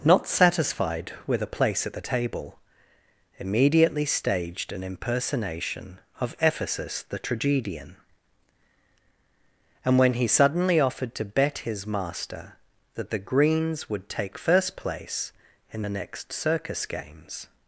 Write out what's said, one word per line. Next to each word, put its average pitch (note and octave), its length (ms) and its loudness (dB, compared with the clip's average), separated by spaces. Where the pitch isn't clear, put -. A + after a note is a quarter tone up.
Not - 240 6
satisfied F#2+ 840 2
with A#2 160 0
a G2 40 -4
place - 380 0
at G#2 100 -6
the F#2+ 80 -6
table, A2+ 600 -4
immediately D3 680 4
staged F#2 640 -2
an F#2 120 -6
impersonation F#2 1200 -4
of A#2+ 180 -4
Ephesus - 640 -2
the - 160 -8
tragedian, A2 800 -2
and B2+ 120 6
when B2+ 160 6
he A#2+ 120 2
suddenly E3 520 4
offered C3 360 0
to A2 100 -4
bet C#3 340 0
his G#2 280 -4
master F2+ 720 -6
that G#2+ 160 -6
the G#2+ 80 0
greens D#3 720 2
would G2+ 200 -4
take - 280 -4
first - 400 2
place - 560 -8
in A2 120 -6
the G#2 100 -4
next - 420 -8
circus - 540 -4
games. D#2 640 -10